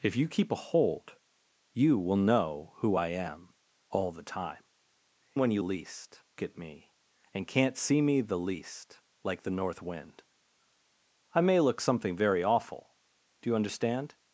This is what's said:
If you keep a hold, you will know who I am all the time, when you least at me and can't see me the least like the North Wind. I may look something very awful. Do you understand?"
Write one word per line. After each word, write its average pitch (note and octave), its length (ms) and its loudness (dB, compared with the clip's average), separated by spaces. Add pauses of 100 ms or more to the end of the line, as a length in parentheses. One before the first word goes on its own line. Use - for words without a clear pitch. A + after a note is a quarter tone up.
If G2+ 140 0
you C#3 120 2
keep G3+ 240 0
a - 40 0
hold, - 600 -2 (560)
you C3 260 4
will F#2 180 2
know F2+ 600 2
who G#2+ 180 2
I E2+ 140 0
am F2 460 -6 (360)
all F#2 240 -2
the E2 100 -14
time, E2 400 -8 (760)
when B2+ 140 2
you G#2 100 2
least - 640 -8 (180)
at - 180 -8
me D#2 340 -16 (420)
and G2 140 -6
can't C3 280 2
see D3 240 0
me C#3+ 200 2
the G#2 180 -2
least - 600 -8 (240)
like F#2 180 -4
the - 80 -4
North F#2 320 -4
Wind. E2+ 400 -10 (1120)
I E3+ 60 4
may F#3 180 4
look C#3 220 2
something A2+ 360 0
very F#2+ 280 2
awful. - 500 -2 (460)
Do A#2+ 100 -4
you A#2 60 2
understand?" A#2 580 -2 (200)